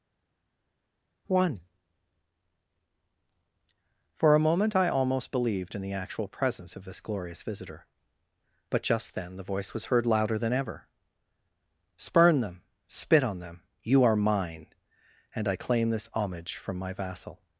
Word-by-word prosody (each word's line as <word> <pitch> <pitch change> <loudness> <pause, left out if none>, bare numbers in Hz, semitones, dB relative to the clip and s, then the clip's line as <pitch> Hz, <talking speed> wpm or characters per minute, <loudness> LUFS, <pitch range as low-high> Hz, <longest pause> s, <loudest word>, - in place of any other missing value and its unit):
One 185 - +2 2.5
For 150 -1 +6
a - - +5
moment 185 +7 +2
I 185 -1 +5
almost 130 -3 0
believed 105 -8 -1
in 100 - -5
the 100 0 -5
actual 95 -1 -5
presence - - -2
of 95 - -12
this 95 -1 -4
glorious 90 -6 -5
visitor, - - -8 0.8
but - - 0
just - - +1
then 90 +1 -7
the 95 - -8
voice 95 +1 -3
was 115 -1 +1
heard 120 -2 +2
louder 110 -1 +2
than 115 +1 -1
ever, 135 +1 -3 1.1
'Spurn 170 -5 +5
them, 90 -5 -8 0.2
spit 150 -4 +4
on 100 -7 -3
them, 85 -1 -13 0.2
you 130 +3 +5
are 110 -3 +5
mine, 95 -7 -1 0.7
and 110 -2 -3
I 95 - +1
claim 115 +3 0
this 110 0 -1
homage 95 -6 -3
from 95 - -7
my 95 0 -6
vassal.' 95 -1 -6
105 Hz, 140 wpm, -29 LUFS, 95-130 Hz, 2.5 s, For